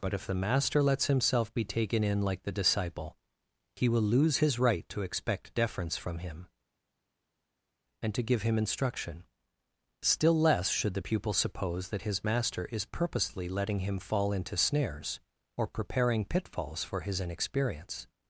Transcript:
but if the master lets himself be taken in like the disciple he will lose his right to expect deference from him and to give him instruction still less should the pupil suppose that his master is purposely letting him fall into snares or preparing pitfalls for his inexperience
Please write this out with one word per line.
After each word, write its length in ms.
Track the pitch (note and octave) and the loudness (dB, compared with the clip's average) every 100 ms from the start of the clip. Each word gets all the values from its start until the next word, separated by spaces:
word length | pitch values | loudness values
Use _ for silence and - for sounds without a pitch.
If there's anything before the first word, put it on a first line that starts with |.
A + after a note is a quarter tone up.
but 140 | F#2+ | -2
if 100 | G2 | -2
the 100 | - | -2
master 460 | F#2 F#2+ C3 - D3 | -2 2 0 2 2
lets 240 | C#3 C3+ | 4 2
himself 480 | - C3+ - B2 A2+ | 2 2 4 0 0
be 100 | A#2+ | -2
taken 400 | G#2+ A#2 A2 A2 | -2 0 0 2
in 200 | G#2 G2+ | 4 4
like 180 | G2 F#2+ | 2 0
the 100 | - | -2
disciple 640 | G2 F#2+ - F2+ D#2 D#2 - _ _ _ _ _ | 0 0 0 -2 -4 -8 -10 _ _ _ _ _
he 120 | - B2 | 0 2
will 140 | A#2 | 4
lose 360 | G#2+ B2 D#3+ - | 4 4 4 4
his 200 | D#3 A#2 | 0 4
right 320 | B2 F2+ - | 2 2 -4
to 140 | G#2+ | -6
expect 500 | F#2+ - - G2+ - | -4 -4 -2 -4 -2
deference 420 | - A#2 - E2+ | 0 0 -2 -4
from 220 | - F#2 E2+ | -4 -6 -6
him 300 | F2 D#2+ F2 _ _ _ _ _ _ _ _ _ _ _ _ _ _ _ | -6 -10 -14 _ _ _ _ _ _ _ _ _ _ _ _ _ _ _
and 100 | A2 | -2
to 80 | G#2 | -2
give 220 | A2+ A#2+ | 2 2
him 160 | A2+ A2 | 4 2
instruction 640 | G#2+ - B2+ - - E2+ - _ _ _ _ _ _ _ | 0 0 -2 -2 -8 -10 -14 _ _ _ _ _ _ _
still 380 | - - D#3+ D#3+ | -2 4 4 6
less 300 | D#3+ G#2 F#2 | 4 4 0
should 260 | - G#2 | 0 -2
the 60 | F#2+ | -2
pupil 360 | - G#2+ A2 | 0 0 0
suppose 560 | G2 G#2+ - F#2 F2 F#2 | 0 -2 -2 -2 -2 -4
that 120 | G2 | -4
his 220 | G#2+ G2 | -2 -2
master 400 | G#2+ A#2 A#2 - A2+ | 0 0 0 -4 -4
is 200 | A2 - | -6 -6
purposely 640 | - E3+ A#2 - A#2 F2+ | -4 -2 0 -4 -4 -2
letting 300 | F#2+ G2 G2+ | -2 0 0
him 180 | F#2+ F#2+ | 0 -4
fall 340 | - G#2 G2+ | 0 0 2
into 240 | G2+ F#2 G2+ | 0 -2 -2
snares 640 | - D3 A2+ D2 - - _ _ _ - | 0 2 0 -4 -8 -10 _ _ _ -4
or 80 | A2 | -4
preparing 580 | - - C3 B2 A2+ | -4 -2 2 2 2
pitfalls 580 | G#2 F3+ - - D2 D#2 | 2 -2 -2 -6 -4 -6
for 180 | - F#2 | -4 -4
his 200 | F2 F2+ | -2 -2
inexperience 840 | F2+ E2 - C3+ C3+ D2+ - - - _ | -4 -4 -4 -2 -2 -4 -10 -14 -14 _